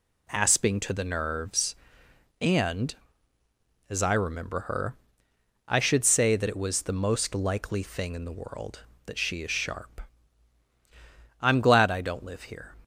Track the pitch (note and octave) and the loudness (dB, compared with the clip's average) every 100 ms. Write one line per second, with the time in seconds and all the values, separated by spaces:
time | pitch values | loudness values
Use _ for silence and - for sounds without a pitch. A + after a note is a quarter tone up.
0 | _ _ _ G#2+ G#2 - A2 G2 - G2 | _ _ _ 0 2 4 2 0 -2 -4
1 | F#2 E2+ D#2 D#2+ F2 - - - - - | -2 -2 -2 -4 -4 -4 -4 -8 -20 -20
2 | - _ _ _ D3+ F3+ F2+ F2 C3 - | -20 _ _ _ 2 2 2 0 -4 -6
3 | _ _ _ _ _ _ _ _ _ G2 | _ _ _ _ _ _ _ _ _ -2
4 | F#2+ G#2 F2+ E2 F2 F2+ - - G2+ - | 2 2 0 -4 -6 -6 -4 -4 -4 -6
5 | _ _ _ _ _ _ - B2+ - C#3+ | _ _ _ _ _ _ -2 0 4 2
6 | - - A#2 G#2+ G2+ F#2+ G2 - - F#2+ | 4 4 4 2 0 -2 -2 -2 -2 0
7 | G2+ A2+ - G2 F#2+ G2+ - G#2 F#2+ - | 0 0 0 -2 0 -2 -2 -4 -4 -6
8 | F2+ E2+ E2+ F2 - - G1+ - - - | -4 -6 -8 -10 -10 -8 -10 -12 -20 -16
9 | - - - E2+ D#2 - - - - - | -10 -6 -4 -4 -4 -4 -4 -8 -12 -16
10 | - _ _ _ _ _ _ _ _ - | -16 _ _ _ _ _ _ _ _ -20
11 | - - - _ B2 C3 A#2+ A#2 G#2+ F#2 | -20 -20 -20 _ 4 6 8 8 6 2
12 | F2+ F2 F#2 F2 - - - - | -4 -6 -10 -12 -12 -14 -14 -20